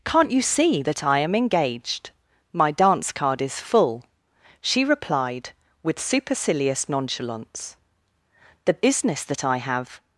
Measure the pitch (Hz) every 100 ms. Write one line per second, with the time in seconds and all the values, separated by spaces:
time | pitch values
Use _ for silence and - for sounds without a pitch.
0 | - 320 311 262 233 - 339 180 139 156
1 | 147 139 156 208 247 175 139 120 - -
2 | - _ _ _ _ 170 151 147 196 175
3 | - - 139 131 135 - - 233 151 117
4 | - _ _ _ _ _ - 254 269 285
5 | - 143 127 127 - _ _ _ 160 156
6 | - 247 - 262 - 151 139 131 - 139
7 | 131 - 120 113 - - - - _ _
8 | _ _ _ _ - _ - 175 254 269
9 | 247 151 - 139 139 127 123 127 127 -
10 | _